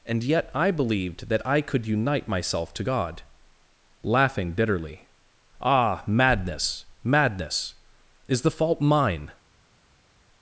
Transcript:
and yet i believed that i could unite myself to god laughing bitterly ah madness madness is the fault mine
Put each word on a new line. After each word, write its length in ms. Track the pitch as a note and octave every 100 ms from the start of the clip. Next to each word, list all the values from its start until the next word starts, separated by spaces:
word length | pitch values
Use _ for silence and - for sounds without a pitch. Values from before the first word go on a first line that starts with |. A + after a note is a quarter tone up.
and 200 | - A#2
yet 260 | A#2+ D#3+ -
i 160 | C3+ F#3
believed 580 | E3 A#2+ G#2+ F#2 E2 F#2+
that 160 | A2
i 160 | B2+ D3
could 240 | D3 C3
unite 420 | A2 G#2+ B2 D3 -
myself 460 | F#2+ F2 F2 E2
to 100 | -
god 420 | G#2 B2+ E2+ E2+ - - - _ _ _ _ _
laughing 520 | G2 A#2+ C3+ - F2
bitterly 560 | F2 A2+ F#2 D#2 D2 - _ _ _ _ -
ah 440 | B2+ C3+ A2+ F2+ -
madness 800 | A2 C3 A2+ F2+ D2+ - - - -
madness 720 | A#2 C#3+ C#3 F#2+ E2 - - - _ _ _ _ -
is 140 | B2+
the 140 | D#3 -
fault 240 | D#3+ D#3+
mine 520 | D3 D3 B2+ D#2+ D2 - _ _ _ _ _ _ _ _ _ _